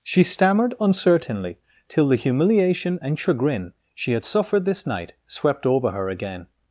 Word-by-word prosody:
She 180 - +4
stammered 205 +7 +3
uncertainly 170 - +1 0.3
till 155 -2 +2
the 130 - +4
humiliation 180 - +1
and 145 +3 -4
chagrin 120 -9 -1 0.2
she 125 - -3
had 115 - -2
suffered 210 -2 +1
this 195 -1 0
night 85 -3 -6
swept 140 -2 -1
over 130 -3 +1
her 95 -1 -5
again. 95 -2 -8
150 Hz, 150 wpm, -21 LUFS, 110-185 Hz, 0.3 s, She